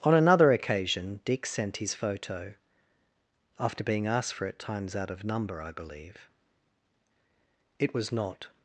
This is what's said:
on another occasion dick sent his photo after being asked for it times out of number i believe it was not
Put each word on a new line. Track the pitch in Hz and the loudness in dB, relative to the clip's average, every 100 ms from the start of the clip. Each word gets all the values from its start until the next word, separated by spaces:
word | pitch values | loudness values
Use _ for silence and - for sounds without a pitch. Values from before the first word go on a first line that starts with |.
on | 151 | 8
another | 160 160 180 151 | 8 8 8 8
occasion | 120 - 101 92 95 90 101 | 6 2 -2 0 -4 -6 -6
dick | - 127 | -4 -2
sent | - - 104 - | -2 -4 -4 -4
his | 101 | -6
photo | - 107 98 - 92 98 104 _ _ _ _ _ _ _ _ _ - | -4 -4 -4 -8 -10 -10 -16 _ _ _ _ _ _ _ _ _ -4
after | 123 - | -4 -2
being | 113 107 107 | -2 0 2
asked | 120 120 | 0 -2
for | - 98 | -6 -8
it | - | -6
times | - 104 95 | -8 -6 -4
out | 98 95 | -6 -6
of | 92 | -6
number | 104 113 104 85 | -4 -4 -4 -6
i | 80 | -10
believe | 80 80 76 80 - - _ _ _ _ _ _ _ _ _ _ _ _ _ _ _ | -12 -14 -14 -16 -20 -20 _ _ _ _ _ _ _ _ _ _ _ _ _ _ _
it | 143 | -2
was | 123 104 | 0 -2
not | 113 98 - - _ | -4 -4 -8 -18 _